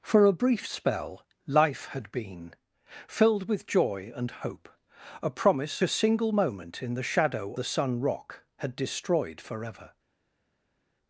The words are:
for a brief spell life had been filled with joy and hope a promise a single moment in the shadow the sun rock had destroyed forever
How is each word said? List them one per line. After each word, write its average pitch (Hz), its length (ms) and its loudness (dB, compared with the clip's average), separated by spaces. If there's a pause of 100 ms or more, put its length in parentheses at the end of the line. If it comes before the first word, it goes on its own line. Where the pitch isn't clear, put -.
for 208 240 8
a 202 80 8
brief 240 340 0
spell 90 580 -4 (220)
life 147 420 2
had 110 220 -10
been 90 440 -8 (520)
filled 214 400 4
with 208 200 -2
joy 107 460 0
and 123 180 -4
hope - 360 -8 (560)
a 156 80 0
promise 156 500 2
a 170 60 2
single 220 460 2
moment 101 480 -2
in 123 140 -4
the 123 60 -4
shadow 120 520 -2
the 127 100 -4
sun 127 380 -2
rock - 420 -4 (140)
had 131 180 -6
destroyed 123 640 -2
forever 110 540 -10 (1160)